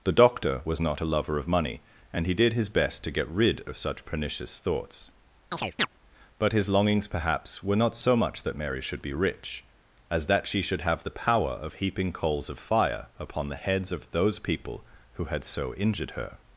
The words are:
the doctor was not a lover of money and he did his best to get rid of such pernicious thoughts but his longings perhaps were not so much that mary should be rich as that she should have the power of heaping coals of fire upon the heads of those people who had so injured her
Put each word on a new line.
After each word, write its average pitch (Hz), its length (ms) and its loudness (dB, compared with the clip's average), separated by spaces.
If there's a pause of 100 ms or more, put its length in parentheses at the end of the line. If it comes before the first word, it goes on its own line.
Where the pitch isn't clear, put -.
the 95 80 2
doctor 82 540 6
was 80 140 -2
not 76 220 0
a 80 80 0
lover 76 300 0
of 69 100 -4
money 82 340 0 (300)
and 85 120 -2
he 90 100 0
did 113 200 4
his 110 160 0
best - 340 0
to 82 60 -2
get 71 180 -2
rid 92 400 2
of 73 80 -6
such - 300 -4
pernicious - 520 -6
thoughts - 520 -4 (1300)
but 107 160 2
his 101 160 2
longings 104 380 4
perhaps - 560 -2
were 101 120 2
not 113 200 2
so 127 200 4
much 104 280 0
that - 140 -4
mary 69 240 -4
should 65 200 -6
be 69 120 -6
rich - 520 -2 (460)
as 80 160 0
that 95 200 2
she 101 140 0
should 87 220 -2
have 82 200 0
the - 80 -6
power 98 420 0
of 73 220 -8
heaping 92 380 -2
coals 76 380 -2
of 69 80 -8
fire 71 480 0 (120)
upon 73 300 -4
the 71 60 -6
heads 95 360 0
of 82 200 -6
those 98 260 2
people - 480 -4 (280)
who 87 120 -4
had 73 180 -4
so 67 300 -2
injured 95 380 0
her 50 260 -8 (200)